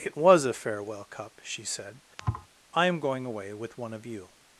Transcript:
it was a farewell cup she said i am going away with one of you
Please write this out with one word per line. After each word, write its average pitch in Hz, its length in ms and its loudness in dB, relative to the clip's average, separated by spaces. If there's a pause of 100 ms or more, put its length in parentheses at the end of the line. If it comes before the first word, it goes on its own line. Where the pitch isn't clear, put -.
it - 140 -8
was 160 280 8
a 120 80 0
farewell 104 500 -6
cup - 400 -14
she - 200 -12
said 107 380 -8 (720)
i 170 120 4
am 175 140 2
going 131 260 -4
away 104 280 -8
with 113 240 -10
one 113 160 -8
of 110 120 -12
you 104 240 -12 (300)